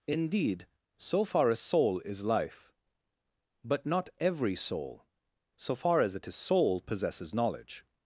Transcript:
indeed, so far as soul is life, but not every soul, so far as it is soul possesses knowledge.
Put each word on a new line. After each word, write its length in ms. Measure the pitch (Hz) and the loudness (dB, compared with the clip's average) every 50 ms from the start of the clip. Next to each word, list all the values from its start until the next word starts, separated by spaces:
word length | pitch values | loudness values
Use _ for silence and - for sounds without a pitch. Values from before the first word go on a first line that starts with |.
| _ | _
indeed, 580 | - 151 160 165 156 180 214 160 113 92 87 - _ _ _ _ _ _ | -2 0 0 0 0 0 0 2 0 0 -2 -8 _ _ _ _ _ _
so 280 | _ - - - 196 214 | _ -4 0 2 2 2
far 240 | - - 170 139 120 | 2 2 4 4 4
as 100 | 113 - | 4 2
soul 400 | - - - 170 135 107 92 90 | 0 2 4 4 4 4 2 0
is 240 | - - 101 95 101 | -4 -6 -6 -4 0
life, 460 | 110 113 101 - - - - - _ _ _ _ _ _ _ _ _ _ _ _ _ _ _ _ _ _ _ - | 2 2 2 0 -2 -8 -18 -20 _ _ _ _ _ _ _ _ _ _ _ _ _ _ _ _ _ _ _ -4
but 220 | 117 143 139 _ | -4 -4 -2 _
not 240 | 143 165 185 180 - _ _ | -2 -2 -2 -4 -6 _ _
every 360 | 156 185 180 151 127 101 92 | -2 -2 0 0 0 0 0
soul, 500 | - - - 101 82 71 65 60 - _ _ _ _ _ _ _ _ _ _ _ | -2 -4 -4 -4 -6 -6 -8 -12 -16 _ _ _ _ _ _ _ _ _ _ _
so 180 | - - - 131 | -10 -6 -6 -6
far 260 | - - 170 170 160 | -2 0 2 4 4
as 140 | 120 101 95 | 2 2 0
it 120 | 95 - | -6 -8
is 80 | 92 - | -8 -8
soul 440 | - - - 185 185 156 104 92 90 | -8 0 2 2 4 4 2 0 -2
possesses 540 | _ - 110 95 98 85 - - 90 78 98 | _ -6 -4 -2 -2 -2 -2 -4 -8 -4 -2
knowledge. 520 | 113 120 110 82 60 58 - - - _ _ _ _ _ | 0 0 0 -2 -4 -12 -16 -18 -20 _ _ _ _ _